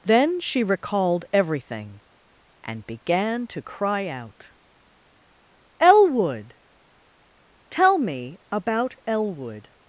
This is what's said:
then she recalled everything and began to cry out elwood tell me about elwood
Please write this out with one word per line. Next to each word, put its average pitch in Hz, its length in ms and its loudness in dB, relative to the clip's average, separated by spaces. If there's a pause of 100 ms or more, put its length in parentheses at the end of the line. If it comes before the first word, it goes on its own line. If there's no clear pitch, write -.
then 277 360 2
she 262 240 -2
recalled 185 680 0
everything 120 680 -4 (640)
and 110 220 -10
began 208 640 -4
to - 140 -10
cry 202 460 -4
out 123 440 -14 (1300)
elwood 247 760 4 (1120)
tell 381 280 4
me 143 420 -6 (120)
about 220 440 -2 (100)
elwood 151 640 -4 (200)